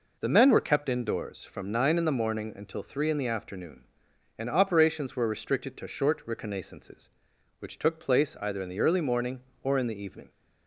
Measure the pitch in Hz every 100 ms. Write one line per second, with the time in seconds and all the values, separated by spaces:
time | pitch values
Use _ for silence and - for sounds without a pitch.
0 | _ _ 113 165 269 170 - 139 - 123
1 | 107 92 73 - - - 95 113 139 170
2 | 165 131 110 110 107 - 104 104 - -
3 | 156 151 123 113 - 95 85 65 _ _
4 | _ _ _ - 117 143 196 170 156 -
5 | 135 - 113 107 - 135 135 - 92 -
6 | 139 151 - 113 107 98 - 78 - -
7 | - _ _ _ _ _ 101 - 160 160
8 | - 127 147 - 104 101 92 92 135 180
9 | 143 120 123 127 _ _ 135 139 120 101
10 | 101 - - _ _ _